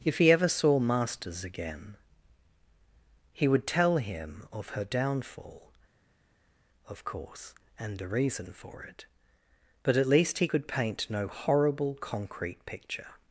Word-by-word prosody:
If 155 -3 0
he 165 -2 +9
ever 170 +2 +6
saw 150 -4 +4
Masters 120 -8 -1
again 90 +2 -9 1.4
he 145 - +1
would 135 0 +3
tell 175 0 +4
him 80 - -7
of - - -10
her 105 - -4
downfall, 130 +4 -5 1.2
of - - -14
course - - -10 0.2
and 105 -3 -7
the 95 -1 -8
reason 125 +6 -2
for - - -16
it; - - -16 0.8
but 130 - +3
at 135 0 +4
least 155 +4 +5
he 175 - +3
could 150 -2 -1
paint 115 -8 -2
no 105 -3 -3
horrible 145 +2 +1
concrete 100 -9 -8
picture. - - -9
130 Hz, 135 wpm, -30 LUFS, 100-145 Hz, 1.4 s, he